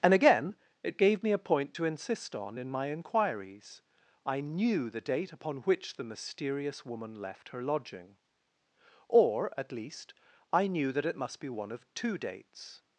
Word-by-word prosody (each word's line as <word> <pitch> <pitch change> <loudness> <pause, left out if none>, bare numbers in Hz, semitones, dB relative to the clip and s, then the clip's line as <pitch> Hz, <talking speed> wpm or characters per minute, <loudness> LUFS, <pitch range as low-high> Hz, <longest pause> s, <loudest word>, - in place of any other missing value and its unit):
And 180 +2 +10
again, 190 0 +8 0.3
it - - -4
gave 200 0 +6
me 220 - +2
a 205 - +5
point 145 -7 +1
to 165 - -2
insist 160 +8 -3
on 105 +4 -7
in 125 +1 -7
my 135 +2 -2
inquiries 150 - -2 0.4
I 135 0 -1
knew 165 - 0
the 115 0 -7
date 180 +7 -2
upon 155 -2 -6
which 190 +4 +1
the - - -6
mysterious 140 - -5
woman 115 -3 -9
left 95 -1 -10
her 125 - -8
lodging. 100 -9 -4 0.9
Or, - - +6
at - - -6
least, - - -10 0.4
I 180 +4 +5
knew 155 -8 0
that 145 +2 0
it 165 - 0
must - - -6
be 145 - -8
one 105 -4 -7
of 120 +1 -10
two 230 -5 -2
dates. - - -10
145 Hz, 175 wpm, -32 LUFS, 120-180 Hz, 0.9 s, And